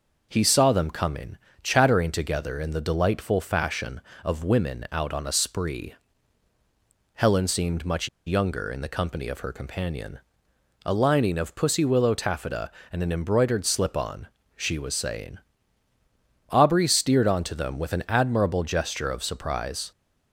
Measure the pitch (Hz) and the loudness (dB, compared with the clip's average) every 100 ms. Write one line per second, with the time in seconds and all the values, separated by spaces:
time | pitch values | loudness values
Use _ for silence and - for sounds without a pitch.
0 | _ _ _ 113 107 - 135 98 80 - | _ _ _ 2 4 6 6 6 0 -2
1 | 85 71 60 92 _ _ - 127 131 104 | -2 -2 -10 -16 _ _ 0 4 6 4
2 | 82 85 78 73 69 69 78 78 76 82 | 2 -2 -2 -4 -4 -6 -4 -2 -2 2
3 | 90 107 - 98 - 87 78 - - 65 | 2 0 0 -2 0 -2 -2 -4 -8 -10
4 | - - - 82 85 120 73 62 - 82 | -16 -8 -4 -4 2 2 0 -6 -8 -6
5 | 76 73 71 - - - 85 64 - - | -4 -6 -4 -2 -2 -4 -4 -6 -10 -16
6 | _ _ _ _ _ _ _ _ _ _ | _ _ _ _ _ _ _ _ _ _
7 | _ - 113 95 92 - 87 85 82 82 | _ 2 4 4 2 0 -2 -2 -2 -4
8 | - _ - 95 95 69 50 65 73 - | -4 _ -2 0 0 -4 -6 -8 -6 -4
9 | 85 80 62 69 - - - - 90 71 | -4 -4 -6 -6 -8 -10 -8 -6 -4 -6
10 | 52 - _ _ _ _ _ _ - 101 | -8 -14 _ _ _ _ _ _ -2 2
11 | 135 147 107 82 82 - 156 - 143 127 | 4 4 2 0 -4 -2 0 2 4 4
12 | 120 107 101 87 82 60 53 - - 87 | 4 2 -2 -4 -6 -6 -8 -14 -10 -4
13 | 87 85 85 110 127 113 - - 92 73 | -2 -2 2 2 2 0 -2 0 0 -2
14 | 57 50 - _ _ - - 80 67 - | -4 -8 -16 _ _ -8 -4 -4 -4 -4
15 | 65 57 50 - _ _ _ _ _ _ | -4 -8 -12 -16 _ _ _ _ _ _
16 | _ _ _ _ _ 123 147 175 170 - | _ _ _ _ _ 6 6 6 2 2
17 | - 131 104 92 87 76 67 67 87 92 | 4 4 6 2 -2 -4 -4 -2 -2 -2
18 | - 117 127 113 98 90 80 85 - - | 0 2 2 2 2 2 0 -2 -2 -4
19 | 69 64 - - 78 65 62 - - _ | -4 -4 -6 -6 -4 -4 -4 -8 -10 _
20 | _ _ _ | _ _ _